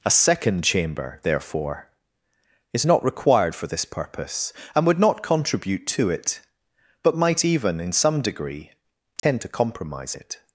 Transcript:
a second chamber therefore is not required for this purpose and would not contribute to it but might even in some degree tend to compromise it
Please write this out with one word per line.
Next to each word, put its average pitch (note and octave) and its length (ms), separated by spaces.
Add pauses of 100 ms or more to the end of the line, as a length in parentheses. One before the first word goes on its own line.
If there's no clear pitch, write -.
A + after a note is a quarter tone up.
a G#2+ 60
second G#2 540
chamber D2+ 580
therefore D2+ 680 (800)
is A#2+ 140
not E3+ 180
required A2 500
for - 140
this - 160
purpose - 720 (200)
and D#3+ 140
would E3+ 100
not G#3 240
contribute A2 680
to A2 220
it - 300 (640)
but E3 140
might E3+ 280
even A2 360
in F2+ 100
some D3+ 320
degree D2 480 (460)
tend C3 240
to - 80
compromise D2+ 680
it - 280 (140)